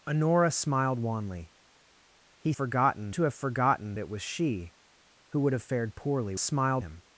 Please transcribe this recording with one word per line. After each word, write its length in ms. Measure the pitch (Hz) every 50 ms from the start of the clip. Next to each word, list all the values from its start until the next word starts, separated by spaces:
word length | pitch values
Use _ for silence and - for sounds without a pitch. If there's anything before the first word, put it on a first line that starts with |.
| _
Honora 420 | - 147 156 156 160 170 175 175 165
smiled 480 | - - - 151 139 131 131 131 131
wanly. 560 | 120 117 113 113 110 104 98 92 87 82 - _ - _ _ _ _ _ _ _ _ _ _ _ _ _ _ _ _
He 140 | - 160
forgotten 640 | 147 - 135 123 120 127 127 139 - - 107 104 98
to 80 | -
have 120 | 170 147 -
forgotten 640 | - - 135 120 131 123 135 139 - 104 104 101 107
it 100 | 98 -
was 120 | 107 101
she 540 | - - - - 170 147 113 92 85 85 - _ _ _ _ _ _ _ _ _ _ _
who 100 | - 147
would 140 | 139 143
have 100 | 135 120
fared 320 | - - 135 120 117 110 -
poorly 400 | - - 143 143 135 113 98 95
smiled 480 | 95 - - 151 139 131 131 131
him. 260 | 131 98 80 78 82 - _ _